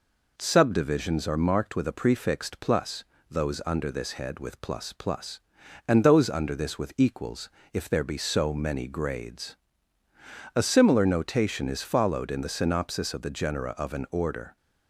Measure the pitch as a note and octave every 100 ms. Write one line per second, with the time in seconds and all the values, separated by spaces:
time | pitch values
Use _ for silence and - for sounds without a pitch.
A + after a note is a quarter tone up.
0 | _ _ _ - - F3 C#3+ E2+ C#2+ D2
1 | - D#2+ D#2 D#2 F2 G2 G#2 F#2 C#2+ -
2 | B2 B2 - D2+ - - - A2 - -
3 | - _ _ D#2+ D2 D2 - E2 C#2+ C2
4 | B1 - C2+ - B1 - - B1 - -
5 | G2+ D#2+ - - _ _ - - - A#2
6 | G#2 D#3 B2 D#2 D2 C#2+ D2 - C#2 -
7 | C3 - A#1 A#1+ - _ _ F#2 - E2+
8 | C#2 D2 - - D2+ D2 D2+ C#2 B1+ C#2+
9 | D2 B1+ A#1 A#1+ - - _ _ _ _
10 | _ _ - - - B2 - B3+ B3 A#2+
11 | G2 E2+ D#2+ B2+ G#2+ - C2+ C2+ - C3
12 | G#2+ C#2 C2 C2+ C#2 - E2+ E2+ E2+ -
13 | E2+ C#2 D2+ C#2+ D#2+ D2 B1+ - D2 C#2+
14 | B1+ F2 E2 A#1 A#1 _ _ _